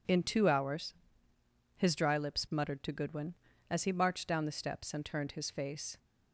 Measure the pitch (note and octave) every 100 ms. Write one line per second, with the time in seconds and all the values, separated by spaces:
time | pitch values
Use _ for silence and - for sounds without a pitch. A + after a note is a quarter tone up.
0 | - F3+ E3 A3 G3 C#3 C#3 D3+ - -
1 | _ _ _ _ _ _ _ _ F#3 D#3
2 | D#3 D3+ D3 - - D3+ D3 C#3 - C#3
3 | C#3+ D3+ D3+ F3 _ _ _ E3+ G3 F3+
4 | F#3 - - E3 D3+ - D3 C3+ - D3+
5 | D3 D3+ C#3+ - D3 - C#3 D3 - -
6 | _ _ _